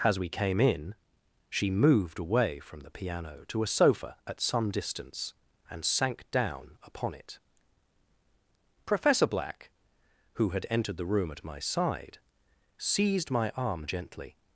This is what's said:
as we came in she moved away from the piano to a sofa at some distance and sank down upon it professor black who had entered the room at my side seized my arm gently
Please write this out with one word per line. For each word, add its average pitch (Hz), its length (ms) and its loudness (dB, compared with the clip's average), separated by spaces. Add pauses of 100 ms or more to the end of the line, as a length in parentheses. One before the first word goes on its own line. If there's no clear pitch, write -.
as 98 140 4
we 90 120 -2
came 95 300 0
in 95 360 2 (540)
she - 200 0
moved 101 480 4
away 87 420 0
from 76 200 -16
the 73 100 -16
piano 85 600 -8
to 110 120 -2
a 110 60 0
sofa - 480 4 (100)
at - 160 -8
some 110 300 0
distance - 640 -6 (360)
and - 160 -10
sank - 460 0
down 73 520 -2
upon - 300 -6
it - 260 -16 (1500)
professor 214 420 4
black - 420 -4 (640)
who 107 160 2
had 92 200 -2
entered 110 280 0
the 87 80 -4
room 92 260 0
at 71 120 -12
my 76 160 -10
side - 580 -4 (600)
seized 196 520 0
my 117 260 0
arm 95 300 -2
gently 87 520 -8 (180)